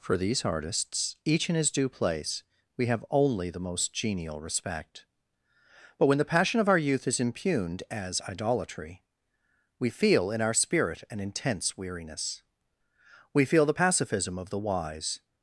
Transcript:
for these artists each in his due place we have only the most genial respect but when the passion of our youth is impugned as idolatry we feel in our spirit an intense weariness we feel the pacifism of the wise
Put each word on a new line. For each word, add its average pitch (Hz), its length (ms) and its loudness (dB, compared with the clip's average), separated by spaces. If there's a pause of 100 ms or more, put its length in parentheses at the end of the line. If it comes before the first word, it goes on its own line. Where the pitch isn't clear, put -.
for - 160 0
these 95 260 -2
artists - 720 -4 (100)
each 160 220 2
in 175 80 0
his 156 140 2
due 135 180 0
place 85 540 -2 (340)
we 123 120 0
have 117 240 0
only 123 400 2
the 87 80 -8
most 90 340 -4
genial 82 480 -4
respect 80 640 -8 (920)
but - 80 6
when 139 120 6
the 147 120 0
passion 151 300 4
of 202 80 2
our 190 100 6
youth 139 260 2
is 127 140 0
impugned 120 720 0
as 92 300 -6
idolatry 95 840 -4 (760)
we 123 100 0
feel 113 420 4
in 110 100 -2
our 113 120 2
spirit 113 560 0
an 110 100 -8
intense 98 600 -4
weariness 87 640 -8 (880)
we 139 140 6
feel 160 180 4
the 147 160 0
pacifism 123 580 0
of 92 140 -10
the 101 80 -4
wise 82 640 -4 (240)